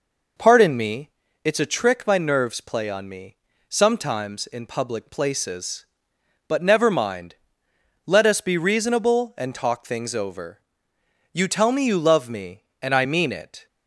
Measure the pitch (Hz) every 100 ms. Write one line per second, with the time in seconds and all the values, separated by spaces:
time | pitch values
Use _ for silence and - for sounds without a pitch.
0 | _ _ _ _ 226 240 190 123 110 113
1 | 151 _ _ _ 156 151 147 - 240 247
2 | - 196 156 139 120 - - 117 107 98
3 | 98 95 95 _ _ _ _ - 208 233
4 | 147 110 104 104 - 120 113 - 127 110
5 | _ - 143 135 - 90 - - _ _
6 | _ _ _ _ _ 156 180 214 233 160
7 | 104 90 87 - _ _ _ _ _ _
8 | - 196 214 202 - 175 175 220 220 233
9 | 233 240 240 - 127 127 123 120 - 117
10 | 117 117 98 90 85 - _ _ _ _
11 | _ _ _ 160 185 - 226 269 262 190
12 | 156 160 120 113 92 92 _ _ 131 135
13 | 135 165 156 90 - - _ _